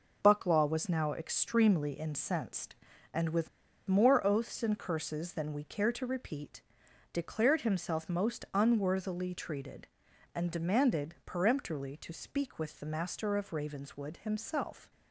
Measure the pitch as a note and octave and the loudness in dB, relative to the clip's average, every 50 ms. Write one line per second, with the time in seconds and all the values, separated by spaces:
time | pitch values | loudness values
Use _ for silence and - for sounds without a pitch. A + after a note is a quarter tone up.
0 | _ _ _ _ - G#3 G#3 G#3 - F3+ E3 D#3 D3+ D3 D#3+ D#3+ - - E3+ D#3+ | _ _ _ _ 6 6 6 6 2 2 4 4 4 4 2 -2 0 -2 0 0
1 | D#3 D3+ - - - - - - - - - A3+ A3 G#3+ F#3+ D#3+ D3 D3 C3+ - | 0 -2 -2 -4 -6 -6 -6 -6 -4 2 4 6 6 6 6 4 2 -2 -4 -4
2 | D#3 D#3 D3 - - - F#3 D#3+ A#2+ - - - - - - _ - - - - | -6 -6 -6 -6 -4 -2 -2 -2 -2 -6 -8 -10 -10 -10 -16 _ -20 -20 -20 -20
3 | - _ - E3 E3+ D#3+ D#3 E3+ D#3+ - _ _ _ _ _ _ _ - F#3+ G3 | -20 _ -2 -2 0 2 0 0 -2 -2 _ _ _ _ _ _ _ 2 4 6
4 | A3 B3+ C#4 - - G3+ G3+ A3 A#3 - - - - G#3+ G#3+ - - - E3+ D#3 | 6 6 6 6 4 4 2 2 0 -2 -6 -4 -2 -2 -2 -2 -2 -2 -2 -2
5 | - - D#3 D3+ E3 E3+ - E3 D3+ D3+ D3 D3 D3 _ - - G#3 A#3 A#3+ - | -2 -4 -6 -6 -6 -4 -4 -4 -4 -4 -4 -6 -8 _ -4 0 0 0 0 -2
6 | C4 A#3+ B3+ B3+ - - A3+ G#3 D3 - - - _ _ _ _ _ - - - | -4 -4 -4 -6 -6 -8 -8 -8 -8 -12 -16 -20 _ _ _ _ _ -20 -20 -20
7 | _ _ - F3 E3+ - - - F3+ - D4+ C#4 - A#3 G3 F3+ - - E3 D#3+ | _ _ -6 -4 -4 -4 0 2 4 4 4 4 2 0 -2 0 -2 -2 -4 -4
8 | - - F3 E3+ G3 A#3 - - - _ - G3 A3 A#3 A#3+ G#3+ G3 F#3 F#3+ F#3+ | -2 -2 -2 0 0 0 -2 -6 -12 _ 0 2 4 4 4 4 2 2 0 0
9 | F#3 G3 F3 F3+ F#3 F3+ F3+ - - - D#3 C#3 C3 - - - - _ _ _ | -2 -4 -4 -4 -4 -4 -6 -8 -6 -6 -6 -6 -6 -8 -12 -14 -16 _ _ _
10 | _ _ _ _ - _ _ E3 F3 F3 D#3+ E3 E3 F3 G3 A#3+ C#4+ B3+ F3+ D3+ | _ _ _ _ -20 _ _ -2 -2 -2 -2 -2 0 2 4 4 4 4 2 2
11 | C#3+ D#3+ - - _ - - F3 F3+ A3 C4 C4+ - - E3 C#3 C#3 C3+ C#3 - | -2 -4 -8 -16 _ -8 -2 2 4 4 4 2 -2 -6 -6 -4 -4 -6 -8 -10
12 | - - E3 - - - _ C#4 C#4 - - - D#3 D3+ - - - D#3 D#3 D#3 | -12 -12 -12 -12 -12 -6 _ -4 -4 -4 -4 -6 -6 -6 -6 -10 -6 -4 -4 -4
13 | E3+ F3+ - - - G#3 G3+ G3+ G3+ - F3 D3+ D3 D3 D3 C3+ C#3 - - - | -4 -6 -6 -4 -2 -2 0 -2 -2 -2 -4 -4 -4 -4 -6 -8 -10 -10 -10 -10
14 | C#3 D3 E3+ - - G#3+ G#3+ G#3+ - - - D4 - - - - - _ _ _ | -8 -10 -10 -8 -4 -4 -4 -4 -4 -4 -4 -4 -4 -4 -8 -16 -20 _ _ _
15 | _ _ | _ _